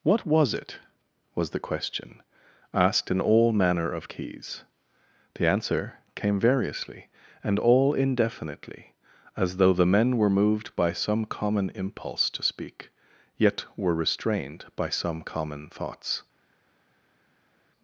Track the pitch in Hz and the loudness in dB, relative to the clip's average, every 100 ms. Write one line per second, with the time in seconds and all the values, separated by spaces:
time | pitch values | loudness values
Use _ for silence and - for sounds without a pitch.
0 | 147 220 - 156 131 101 - - _ _ | 4 2 4 4 4 0 -8 -18 _ _
1 | _ _ _ - 82 - - 78 - - | _ _ _ -4 -2 -4 -4 -4 -4 -8
2 | - - _ _ _ _ _ - 92 - | -12 -20 _ _ _ _ _ 2 2 2
3 | - 95 95 113 117 110 90 87 82 82 | -2 0 4 4 4 4 2 2 -2 -4
4 | - - 65 - - - - _ _ _ | -8 -10 -10 -10 -12 -14 -16 _ _ _
5 | _ _ _ - 82 101 - 80 107 - | _ _ _ 0 2 2 0 -2 -2 -14
6 | _ - 104 101 113 135 82 - - - | _ -4 0 4 4 2 -2 -6 -12 -16
7 | - _ - - 110 101 120 127 139 117 | -18 _ -20 -8 -2 2 4 4 4 0
8 | 135 120 113 - 78 73 - - - _ | 0 0 -2 -2 -10 -10 -14 -16 -20 _
9 | _ _ - - 92 92 95 90 90 101 | _ _ -16 -4 -4 4 4 6 4 4
10 | 120 123 104 98 104 107 104 - 87 85 | 2 2 2 4 2 0 -4 -2 -2 -2
11 | - 110 107 - 104 107 95 - 95 - | -2 -2 -2 -4 -2 0 -2 -4 -8 -8
12 | 69 - - - - - - - - _ | -10 -4 -4 -4 -6 -6 -12 -12 -20 _
13 | _ _ _ _ 104 - - - 95 82 | _ _ _ _ 2 2 -12 -4 0 0
14 | 82 - 113 104 71 78 - - 80 - | -2 -2 -2 -2 -4 -12 -14 -6 -4 -2
15 | 87 80 - 82 78 73 73 - 73 - | -4 -4 -6 -6 -6 -8 -12 -8 -8 -8
16 | - - _ _ _ _ _ _ _ _ | -10 -10 _ _ _ _ _ _ _ _
17 | _ _ _ _ _ _ _ _ | _ _ _ _ _ _ _ _